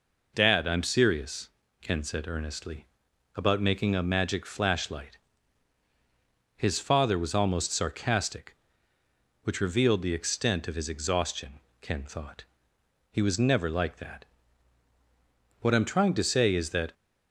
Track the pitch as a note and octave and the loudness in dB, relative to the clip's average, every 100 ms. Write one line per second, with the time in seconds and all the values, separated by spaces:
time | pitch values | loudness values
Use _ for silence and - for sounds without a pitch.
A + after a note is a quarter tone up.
0 | _ _ _ - G#2+ F#2+ E2 E2+ - B2 | _ _ _ 2 4 4 2 -2 0 4
1 | A#2+ D#2 C#2 - - _ _ _ - E2 | 4 2 -6 -12 -14 _ _ _ -4 -4
2 | D2 D#2+ D#2 D#2+ D#2 - - D2 _ _ | -2 -8 -6 -8 -8 -10 -12 -14 _ _
3 | _ _ _ - F#2+ G2+ G2+ G2 G#2+ F#2+ | _ _ _ -2 0 2 2 2 0 0
4 | F2 F#2 F2+ F#2 - - G2+ F2 - D2 | 2 0 0 -2 -6 -2 0 0 -4 -10
5 | C#2+ - _ _ _ _ _ _ _ _ | -14 -20 _ _ _ _ _ _ _ _
6 | _ _ _ _ _ _ G#2+ - - C#3 | _ _ _ _ _ _ -2 -2 2 2
7 | C3 F#2 E2 G#2 G2+ F2 D#2+ - E2 - | 4 0 0 0 2 0 -2 -2 -4 -4
8 | - A2 - D#2+ - _ _ _ _ _ | 0 0 -2 -10 -18 _ _ _ _ _
9 | _ _ _ _ - - F#2+ F#2+ B2+ G2+ | _ _ _ _ -6 -2 0 2 4 2
10 | F2+ E2 - - A#2+ F2+ E2+ E2 D#2 D2+ | 0 -2 -4 -2 0 0 -4 -6 -6 -6
11 | D#2+ F2+ E2 - C#2+ C#2 _ _ - D2 | 0 0 0 -6 -14 -18 _ _ -6 -6
12 | C#2+ - D2 - - _ _ _ _ _ | -6 -10 -12 -16 -20 _ _ _ _ _
13 | _ - G2+ F2+ B2+ B2 E2 E2+ E2+ - | _ 0 0 2 2 2 0 0 -2 -4
14 | - - - _ _ _ _ _ _ _ | -16 -16 -20 _ _ _ _ _ _ _
15 | _ _ _ _ _ _ A#2 A#2 G#2 F3+ | _ _ _ _ _ _ 2 4 2 2
16 | G3 G#2 F#2 C3 A2+ F2+ D#2+ F2 D#2+ _ | 2 2 2 4 4 2 0 -4 -4 _
17 | _ _ _ | _ _ _